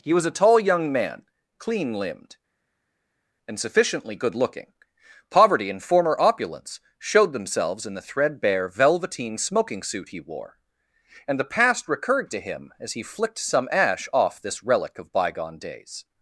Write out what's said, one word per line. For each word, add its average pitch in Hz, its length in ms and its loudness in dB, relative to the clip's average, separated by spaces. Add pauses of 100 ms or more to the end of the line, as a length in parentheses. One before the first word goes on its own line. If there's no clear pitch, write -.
He 151 120 0
was 170 120 4
a 165 60 0
tall 220 280 6
young 175 320 2
man, 87 320 -2 (360)
clean 185 340 -4
limbed, 98 440 -6 (1120)
and 107 120 -10
sufficiently 127 560 0
good 113 200 -2
looking. - 320 -4 (640)
Poverty 175 400 6
and 95 140 -8
former 170 360 4
opulence 113 600 0 (200)
showed 202 340 4
themselves 98 520 -4
in 98 100 -8
the 92 60 -8
threadbare 104 680 0
velveteen 135 680 0
smoking 185 460 -4
suit - 260 -8
he 90 120 -12
wore; 76 400 -14 (680)
and 139 120 -4
the 139 120 -4
past 240 360 0
recurred 240 420 -2
to 104 120 -6
him 76 380 -10
as - 140 -10
he 117 80 -8
flicked 220 380 -6
some 131 320 0
ash 156 420 0
off 110 260 2
this - 220 -8
relic 98 380 0
of 87 120 -16
bygone 82 460 -2
days. - 480 -16 (160)